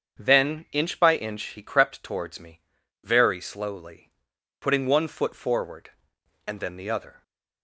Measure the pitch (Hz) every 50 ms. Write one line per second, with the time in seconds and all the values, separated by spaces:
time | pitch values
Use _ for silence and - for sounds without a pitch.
0 | _ _ _ - 104 120 135 135 139 143 156 151 160 _ - 147 160 175 - _
1 | 175 165 160 - - 110 107 104 - - - 107 101 - - 143 135 135 - -
2 | - - 107 92 87 85 - - 85 82 82 _ _ _ _ _ _ _ _ _
3 | _ 101 117 123 123 107 95 92 - - - 101 104 104 101 92 82 82 85 -
4 | _ _ _ _ _ _ _ _ _ _ _ _ - 143 135 139 131 127 139 151
5 | 160 156 - - 143 - - - - 131 120 113 95 82 82 82 _ - _ _
6 | _ _ _ _ _ _ _ _ _ - 107 98 95 90 90 90 95 104 113 104
7 | - - - - _ _ _ _ _ _ _ _